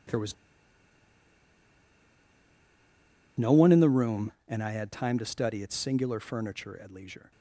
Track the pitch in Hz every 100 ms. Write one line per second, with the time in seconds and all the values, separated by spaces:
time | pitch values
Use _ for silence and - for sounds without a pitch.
0 | - 113 104 - _ _ _ _ _ _
1 | _ _ _ _ _ _ _ _ _ _
2 | _ _ _ _ _ _ _ _ _ _
3 | _ _ _ - 117 151 170 170 160 131
4 | 120 104 104 _ - 113 107 110 107 -
5 | 123 120 110 - 117 107 104 - 139 131
6 | 127 110 - 120 107 95 104 92 104 95
7 | 95 - - _